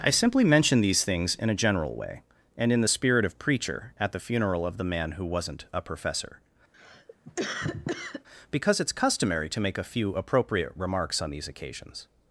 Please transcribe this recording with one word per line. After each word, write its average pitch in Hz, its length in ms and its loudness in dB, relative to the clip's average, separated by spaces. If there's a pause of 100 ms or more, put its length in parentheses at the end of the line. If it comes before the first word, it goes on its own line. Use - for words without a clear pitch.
I 135 60 4
simply 240 340 4
mention 151 380 6
these 98 220 2
things 87 320 0
in 110 160 0
a 107 40 2
general 90 400 2
way, 50 280 -10 (340)
and 117 140 2
in 120 100 4
the 110 60 2
spirit 123 400 2
of - 120 -4
preacher - 640 -2
at 101 120 0
the 95 80 -6
funeral 98 460 0
of 87 120 -4
the 95 80 -4
man 85 280 -2
who 90 140 -6
wasn't 85 460 -4
"a 87 100 -4
professor" - 580 -8 (2000)
because 202 280 2
it's 156 140 -2
customary 85 560 0
to - 100 -4
make 98 200 0
a 92 40 -4
few 101 320 -2
appropriate 98 600 0
remarks 92 440 -2
on 78 120 -2
these 73 180 -8
occasions. - 580 -14 (240)